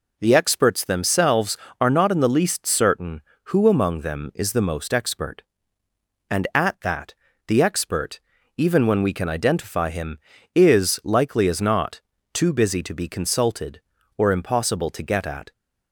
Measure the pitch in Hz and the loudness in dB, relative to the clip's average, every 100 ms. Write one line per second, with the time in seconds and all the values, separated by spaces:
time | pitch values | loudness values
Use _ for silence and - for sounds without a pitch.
0 | _ _ 110 139 170 - 127 - - 92 | _ _ 4 4 4 2 2 2 -4 -2
1 | 92 - 165 113 107 - - - 123 147 | 0 2 4 2 0 -8 -14 -2 2 2
2 | 196 180 127 139 180 - - - 107 - | 2 2 2 2 0 -4 -4 2 2 2
3 | 87 80 _ _ - 190 214 175 90 82 | -4 -12 _ _ -2 2 4 4 0 -2
4 | 78 73 73 - 101 120 95 76 - 123 | -6 -8 -8 -6 -2 0 -2 -4 -4 -4
5 | - - 71 - _ _ _ _ _ _ | -4 -8 -10 -10 _ _ _ _ _ _
6 | _ _ _ 101 92 - 127 - 98 80 | _ _ _ -4 -2 -2 -2 -4 -6 -6
7 | - _ _ _ - 113 185 - - 82 | -10 _ _ _ -2 0 0 -2 -4 -6
8 | - - _ _ _ - 165 170 113 101 | -6 -14 _ _ _ -4 0 2 2 2
9 | 98 95 85 80 120 170 - - 82 85 | 0 -2 -6 -2 0 -2 -4 -4 -4 -4
10 | 80 76 _ _ _ 165 180 110 92 - | -8 -10 _ _ _ 4 6 6 2 -4
11 | - 110 139 120 92 85 104 107 78 - | -2 0 0 0 0 0 0 0 -4 -12
12 | _ _ _ - 175 131 107 92 - 78 | _ _ _ -2 0 2 0 0 -6 -8
13 | 85 - 87 - 117 - 73 69 _ _ | -8 -6 -4 0 -2 -2 -12 -12 _ _
14 | _ - 104 92 85 123 113 92 82 - | _ 0 0 2 0 -2 -2 -4 -6 -6
15 | 80 101 82 69 - _ _ _ _ | -4 -4 -4 -10 -14 _ _ _ _